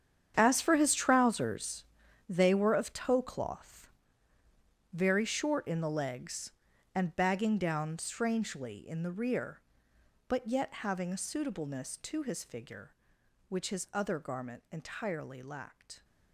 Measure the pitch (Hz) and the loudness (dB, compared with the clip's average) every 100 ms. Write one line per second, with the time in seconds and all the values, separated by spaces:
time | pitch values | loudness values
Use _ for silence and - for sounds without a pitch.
0 | _ _ _ - 226 254 - 311 294 - | _ _ _ 6 6 6 4 6 6 4
1 | - 262 247 - 117 101 - - - _ | 6 6 6 4 -2 -2 -8 -10 -14 _
2 | _ _ - 175 185 196 208 202 - - | _ _ -4 4 6 6 4 2 0 -6
3 | - 254 254 - - - - - - _ | 2 2 2 -6 -6 -6 -14 -20 -20 _
4 | _ _ _ _ _ _ _ _ _ 165 | _ _ _ _ _ _ _ _ _ 0
5 | 190 190 226 - 302 294 - 165 160 156 | 4 4 2 0 0 0 0 -2 0 -2
6 | 139 123 - - - _ _ _ _ 190 | -2 -6 -10 -10 -12 _ _ _ _ -2
7 | 180 - 185 196 220 214 175 156 156 160 | -2 2 2 2 0 2 0 0 -2 -6
8 | - - 233 226 208 143 123 101 - 165 | -8 -2 0 0 -2 -6 -10 -10 -8 -6
9 | 175 180 247 202 120 147 _ _ _ _ | -4 -2 0 0 -2 -12 _ _ _ _
10 | _ _ _ 247 220 262 - - 208 185 | _ _ _ -4 0 -2 -2 -4 -4 -2
11 | 180 190 - 302 285 185 143 135 135 - | -4 -4 -4 -4 -4 -4 -6 -6 -8 -10
12 | - 311 269 - - 117 113 104 95 _ | -8 -6 -4 -6 -8 -12 -12 -14 -16 _
13 | _ _ _ _ _ 185 - 190 - 202 | _ _ _ _ _ -6 -4 -6 -4 -4
14 | 202 160 - 127 123 120 _ 160 - - | -2 -4 -4 -6 -8 -12 _ -12 -10 -6
15 | 220 160 131 131 127 143 117 _ _ - | -4 -4 -8 -14 -12 -12 -14 _ _ -20
16 | _ _ _ | _ _ _